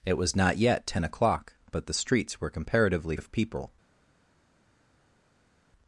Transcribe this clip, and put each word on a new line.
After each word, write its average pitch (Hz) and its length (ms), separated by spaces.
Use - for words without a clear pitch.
It 92 120
was 87 180
not 92 220
yet 117 300
ten - 160
o'clock, 87 500
but 80 140
the - 80
streets - 480
were 78 80
comparatively 82 640
of - 160
people. 107 400